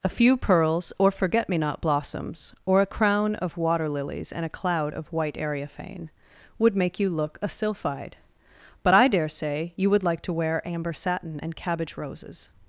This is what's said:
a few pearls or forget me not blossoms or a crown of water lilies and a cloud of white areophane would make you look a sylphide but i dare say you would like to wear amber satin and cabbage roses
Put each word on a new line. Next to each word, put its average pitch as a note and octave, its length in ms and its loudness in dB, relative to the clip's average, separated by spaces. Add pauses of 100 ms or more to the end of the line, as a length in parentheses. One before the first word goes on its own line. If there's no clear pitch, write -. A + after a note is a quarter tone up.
a F3+ 60 2
few A#3+ 260 6
pearls E3+ 600 2
or G3 140 4
forget G3 360 0
me F3 120 0
not D3+ 200 -2
blossoms - 760 -4 (100)
or F#3+ 160 4
a G3 60 2
crown G#3 480 2
of - 200 -4
water E3 320 0
lilies C#3+ 440 -4
and E3 120 -6
a D#3+ 120 -6
cloud D#3+ 400 -2
of - 180 -10
white D#3+ 240 -2
areophane D3+ 760 -6 (480)
would A3 200 4
make F3+ 240 0
you G3 80 2
look D#3 340 -2
a G#3 60 -4
sylphide D#3 680 -4 (720)
but F3+ 100 6
i A3 140 8
dare E3+ 220 2
say D#3 460 -4
you F#3+ 140 2
would G3 140 4
like E3+ 200 0
to F3+ 100 -4
wear D#3+ 340 0
amber E3+ 260 -4
satin E3 480 -4
and E3 140 -6
cabbage E3 420 -4
roses - 520 -10 (200)